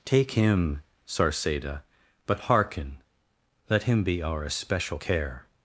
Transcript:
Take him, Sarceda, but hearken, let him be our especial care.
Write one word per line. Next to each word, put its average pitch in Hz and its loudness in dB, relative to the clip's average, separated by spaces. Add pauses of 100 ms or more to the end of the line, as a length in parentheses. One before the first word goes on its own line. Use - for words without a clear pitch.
Take 135 2
him, 92 2 (240)
Sarceda, 73 -2 (420)
but 101 -2
hearken, 87 0 (720)
let 107 2
him 113 2
be 87 -2
our 78 -2
especial 78 -4
care. 73 -4 (180)